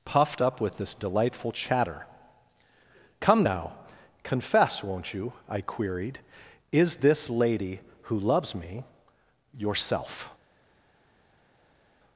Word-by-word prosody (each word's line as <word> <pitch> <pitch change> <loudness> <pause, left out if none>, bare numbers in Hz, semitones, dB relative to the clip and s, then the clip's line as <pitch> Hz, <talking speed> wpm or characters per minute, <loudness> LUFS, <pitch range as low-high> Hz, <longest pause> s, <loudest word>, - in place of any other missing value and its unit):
Puffed 145 -1 +3
up 125 0 +2
with 105 -5 -2
this 100 - -5
delightful 115 +4 -1
chatter. 120 +1 -1 1.1
"Come - - +7
now, - - 0 0.5
confess, - - +3
won't 95 -3 -6
you," 120 +6 -6 0.2
I 105 -2 -3
queried, 100 +3 -5 0.5
"is 165 +2 +4
this 150 0 +4
lady 110 -5 0 0.2
who 110 - -2
loves 105 0 +1
me 95 +8 -10 0.7
yourself?" 105 -1 -2
115 Hz, 100 wpm, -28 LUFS, 100-125 Hz, 1.1 s, Come